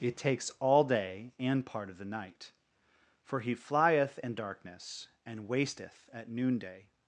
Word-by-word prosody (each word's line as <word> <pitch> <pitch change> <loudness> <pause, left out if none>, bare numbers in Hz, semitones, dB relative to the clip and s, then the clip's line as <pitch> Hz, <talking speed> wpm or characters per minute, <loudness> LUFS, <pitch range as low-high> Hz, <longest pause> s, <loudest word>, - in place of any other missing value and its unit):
It 120 0 -1
takes 135 -4 0
all 140 +2 +7
day 110 -3 -1
and 130 +1 +1
part 105 -6 -8
of 90 - -19
the 100 - -11
night. 100 -3 -10 0.7
For 135 - -3
he 120 0 -2
flieth 145 +1 +4
in 120 -2 -4
darkness, 95 -5 -10 0.2
and 110 -2 -11
wasteth 135 +2 -3
at 115 -1 -12
noonday. 115 -6 -2
120 Hz, 155 wpm, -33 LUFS, 105-135 Hz, 0.7 s, all